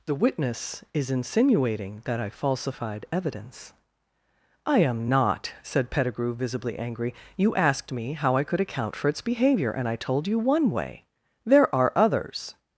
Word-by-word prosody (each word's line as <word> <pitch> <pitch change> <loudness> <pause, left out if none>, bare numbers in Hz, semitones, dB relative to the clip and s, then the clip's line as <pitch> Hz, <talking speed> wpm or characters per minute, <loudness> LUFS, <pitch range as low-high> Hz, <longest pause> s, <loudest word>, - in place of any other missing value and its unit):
"The 150 - -1
witness 140 - -1
is 140 -4 -2
insinuating 125 - +1
that 120 -2 -2
I 105 - -4
falsified 125 -4 -4
evidence!" 130 - -6 0.9
"I - - +4
am 115 0 +1
not!" 135 0 +2
said 130 -3 -1
Pettigrew, 120 -3 -1
visibly 125 -1 -4
angry. 120 +1 -4 0.2
"You 205 +4 +3
asked 140 -1 +2
me 125 +2 -5
how 135 -5 +1
I 135 - +2
could 175 +5 -1
account 110 - -3
for 145 - 0
its 150 - -2
behavior, 245 +3 +2
and 130 -2 -4
I 115 - -1
told 130 - -2
you 225 +2 +1
one 275 +7 +3
way! - - -6 0.4
There 275 +3 +7
are 130 -1 +3
others!" 220 +4 +1
130 Hz, 160 wpm, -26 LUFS, 120-175 Hz, 0.9 s, There